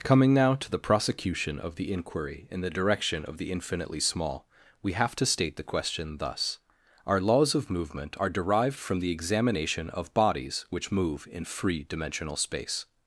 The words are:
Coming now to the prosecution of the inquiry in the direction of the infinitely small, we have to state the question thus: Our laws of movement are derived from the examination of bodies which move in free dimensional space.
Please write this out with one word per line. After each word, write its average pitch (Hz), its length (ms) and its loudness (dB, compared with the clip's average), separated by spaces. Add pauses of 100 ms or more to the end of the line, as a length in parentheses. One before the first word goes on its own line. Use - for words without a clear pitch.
Coming 135 300 8
now 135 220 6
to - 160 -8
the - 80 -2
prosecution - 800 0
of 85 160 -8
the 95 180 -4
inquiry 78 560 -6
in 92 120 -6
the 90 100 -2
direction 95 540 0
of 78 120 -10
the 82 140 -4
infinitely 87 480 -4
small, 73 480 -2 (340)
we 98 120 -2
have 117 240 0
to 131 100 2
state 76 300 0
the 76 60 -10
question 80 540 -4
thus: - 400 -4 (480)
Our 98 160 2
laws 127 320 4
of 143 160 0
movement 78 480 -4
are 98 140 0
derived 104 460 2
from 92 240 -2
the 87 100 0
examination 85 800 0
of - 240 -8
bodies 107 560 2
which - 220 -4
move 85 380 0
in 80 140 -8
free 85 400 -2
dimensional 78 520 -6
space. - 500 -4 (200)